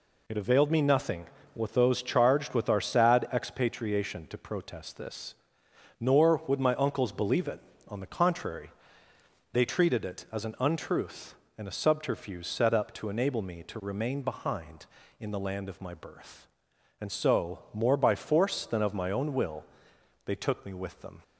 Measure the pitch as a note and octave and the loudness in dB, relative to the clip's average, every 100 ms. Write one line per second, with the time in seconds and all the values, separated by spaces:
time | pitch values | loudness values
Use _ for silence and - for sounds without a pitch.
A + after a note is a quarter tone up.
0 | _ _ _ G#2 G2 B2+ D3 D#3+ D3 C3+ | _ _ _ -4 4 4 4 4 4 4
1 | - F2 F2 - - - A2 B2+ B2 B2+ | 2 -6 -10 -20 -16 -6 -2 4 4 2
2 | - B2+ A#2+ D3 C#3 B2 A2 G#2 - B2 | 0 4 6 4 0 -2 2 0 2 4
3 | A#2 B2 - B2 - - B2 - A2 G#2 | 6 6 2 -4 -4 -2 -2 -2 -2 -2
4 | G2+ F#2+ D#2 - - G#2 - E2 - - | -2 -8 -12 -14 -6 -8 -6 -14 -14 -12
5 | C2+ - - - _ _ _ _ - _ | -12 -10 -14 -18 _ _ _ _ -20 _
6 | A#2+ C#3 E3 D#3 - C3+ C3 B2 C#3 C#3 | 4 6 6 2 0 2 2 2 0 2
7 | A#2+ - G2+ D3 A#2+ - - _ - G2+ | -2 0 0 0 -2 -8 -16 _ -12 -10
8 | F#2+ - F3 E3 F#2 E2 D2+ _ _ - | -10 2 2 2 -6 -8 -12 _ _ -20
9 | _ _ _ _ _ A#2+ A#2+ - F3 A#2+ | _ _ _ _ _ 0 2 2 2 2
10 | F#2+ - - A2+ A2 - C3+ E3 - E3+ | -2 -10 -6 -4 -4 0 0 0 0 -2
11 | F#2 - - - _ - G2+ - D#3 D3+ | -2 -10 -16 -20 _ -10 -8 0 2 2
12 | - A2+ - F2+ F2 - A#2 A2 G#2 - | -2 -6 -6 -10 -10 2 2 2 -2 -8
13 | G#2+ A2 C3+ B2 F#2+ E2+ E2 A2+ G2 G2 | -6 -2 -2 -2 -6 -10 -12 -10 -6 -4
14 | A#2 C#3 B2 - D3+ G2+ D#2 D#2 - - | -4 -2 -6 -4 -6 -6 -8 -18 -20 -20
15 | - _ G#2+ G#2 G2 G2 G2 F2+ F#2 E2+ | -20 _ -6 -4 -4 -4 -6 -10 -12 -12
16 | E2 D#2 - - _ _ _ _ _ _ | -14 -18 -20 -20 _ _ _ _ _ _
17 | G#2 - C#3+ A2+ E2+ F2 - G#2+ A#2 C#3+ | -10 0 2 2 0 -10 -10 -2 2 4
18 | B2+ G2+ - D#3 G3 - - A2+ G#2 F#2+ | 4 2 2 2 2 -2 -4 0 0 0
19 | F#2 G#2 D3+ C3 F2+ D2+ - _ _ _ | -2 -2 -2 -2 -2 -4 -14 _ _ _
20 | _ _ - G2+ - B2+ G2+ F#2 F2+ - | _ _ -6 -4 -2 -4 -6 -8 -8 -10
21 | F#2 F2+ _ | -16 -16 _